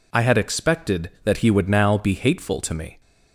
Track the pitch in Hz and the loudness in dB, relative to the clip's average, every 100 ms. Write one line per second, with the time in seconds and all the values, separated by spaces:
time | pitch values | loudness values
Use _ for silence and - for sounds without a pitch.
0 | _ 117 117 110 98 - - 165 - 90 | _ 0 2 2 0 -2 -2 -2 -2 -4
1 | 82 _ - 98 113 98 92 104 104 104 | -4 _ -2 2 2 2 2 2 2 2
2 | 104 92 127 - - 85 - 80 82 - | 0 0 -2 -2 -6 -6 -6 -8 -10 -18
3 | _ _ _ | _ _ _